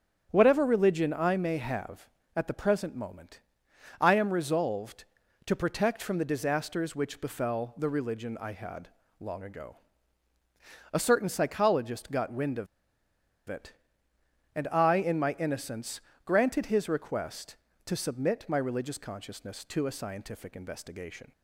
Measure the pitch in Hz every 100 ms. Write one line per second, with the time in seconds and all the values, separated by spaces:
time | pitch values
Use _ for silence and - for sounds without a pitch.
0 | _ _ _ 180 233 277 269 226 196 165
1 | 156 151 170 190 170 160 120 117 - 98
2 | - _ _ - - - 202 208 175 127
3 | 101 92 85 - _ _ _ _ - -
4 | 165 208 208 185 143 160 156 101 110 -
5 | - _ _ _ - 185 170 - 214 226
6 | - 180 147 143 143 151 151 175 165 143
7 | 143 - 139 - 120 117 120 - 151 147
8 | 120 110 113 113 107 101 104 87 87 _
9 | _ _ 104 92 98 95 64 - _ _
10 | _ _ _ _ _ _ - - - 165
11 | - 240 196 - 151 - 214 160 117 117
12 | - 135 113 120 143 117 101 _ _ _
13 | _ _ _ _ - 95 - _ _ _
14 | _ _ _ _ _ 156 143 165 165 185
15 | 170 165 143 143 160 135 - 113 - -
16 | _ _ - 190 254 294 - 214 180 151
17 | - 120 78 - - - _ _ - 175
18 | - 127 143 - - 147 131 123 131 143
19 | - 104 - 123 101 - - 165 139 -
20 | 110 98 - 110 92 95 92 78 - 87
21 | 87 - - _